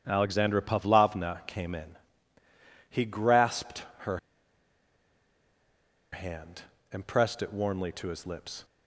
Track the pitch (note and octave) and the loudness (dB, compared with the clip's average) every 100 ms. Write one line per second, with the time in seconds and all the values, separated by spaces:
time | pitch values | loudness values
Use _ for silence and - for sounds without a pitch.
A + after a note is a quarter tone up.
0 | - G2 G2+ F#2+ G#2 G2+ - G#2+ G#2 A2 | 0 0 2 2 2 2 0 -2 6 6
1 | G#2+ G2 F2 F2 - - E2+ E2+ D#2 E2 | 6 2 -6 -6 -10 -8 -8 -8 -10 -20
2 | _ _ _ _ _ _ - - _ - | _ _ _ _ _ _ -20 -20 _ -4
3 | A#2 G#2 A2 A#2+ A#2 - - - - - | -4 0 6 6 6 0 -10 -14 -16 -10
4 | - F#2 _ _ _ _ _ _ _ _ | -6 -6 _ _ _ _ _ _ _ _
5 | _ _ _ _ _ _ _ _ _ _ | _ _ _ _ _ _ _ _ _ _
6 | _ - F2+ D#2+ D#2+ F2+ - _ _ G2+ | _ -12 -10 -10 -12 -18 -20 _ _ -12
7 | - B2 A#2 - G2 G2+ G2+ F#2+ F2+ - | -2 2 2 0 -6 -2 -2 -2 -6 -6
8 | F#2 E2 F2+ E2+ - - - _ | -8 -8 -8 -10 -12 -16 -18 _